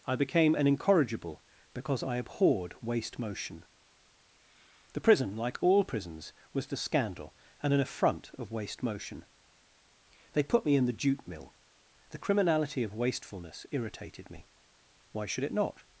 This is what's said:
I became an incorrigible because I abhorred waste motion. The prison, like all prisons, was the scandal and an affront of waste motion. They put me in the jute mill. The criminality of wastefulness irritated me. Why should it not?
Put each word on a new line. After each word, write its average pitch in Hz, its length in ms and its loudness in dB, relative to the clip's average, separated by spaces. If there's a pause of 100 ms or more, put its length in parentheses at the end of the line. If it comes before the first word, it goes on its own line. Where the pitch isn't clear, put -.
I 131 100 0
became 156 400 4
an 143 120 4
incorrigible 135 760 2 (300)
because 123 300 -2
I 127 140 -2
abhorred 120 640 2
waste 117 380 -4
motion. 95 460 -8 (1300)
The - 80 -6
prison, 127 360 4
like 120 240 -4
all 190 220 4
prisons, 87 500 -6 (200)
was 135 140 -4
the - 80 -6
scandal 98 580 -4 (300)
and 143 100 2
an 143 60 4
affront 135 580 -2
of 110 140 -8
waste 107 320 -6
motion. 107 420 -6 (1080)
They 139 100 2
put - 220 2
me 147 100 6
in 131 100 4
the 123 80 0
jute 139 340 0
mill. 78 260 -12 (560)
The - 80 -12
criminality 156 680 2
of 101 100 -4
wastefulness 107 800 -4
irritated 101 580 -8
me. 82 180 -14 (640)
Why 107 140 -4
should 113 180 -4
it - 100 -4
not? 202 300 -2 (160)